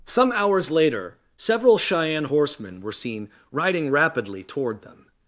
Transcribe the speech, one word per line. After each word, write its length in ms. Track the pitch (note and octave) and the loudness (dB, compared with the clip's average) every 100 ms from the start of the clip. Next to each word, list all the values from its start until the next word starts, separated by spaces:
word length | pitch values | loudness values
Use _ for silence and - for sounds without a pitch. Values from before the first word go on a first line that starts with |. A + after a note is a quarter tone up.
Some 260 | - - C4 | 0 2 2
hours 400 | A#3 G3+ F#3+ E3 | 2 2 2 2
later, 460 | D#3+ D#3 A2+ F2 - _ - | 2 2 0 -10 -16 _ -6
several 400 | - A3+ B3 G#3+ | -2 4 4 4
Cheyenne 480 | - F3 D#3+ D#3 | 2 0 0 -2
horsemen 580 | C#3+ D3 C#3+ - G2 F#2 | 0 0 0 -2 -10 -12
were 100 | G2+ | -8
seen 380 | G#2 B2 A2 G#2 _ _ | -6 -6 -6 -10 _ _
riding 400 | C#3 F3+ F3+ D3 | -4 -2 -2 0
rapidly 520 | C#3+ D#3+ C3 G2+ G2 | 2 2 0 -6 -12
toward 380 | F#2 C#3+ B2+ G#2+ | -8 -4 -4 -6
them. 240 | - - _ _ | -12 -20 _ _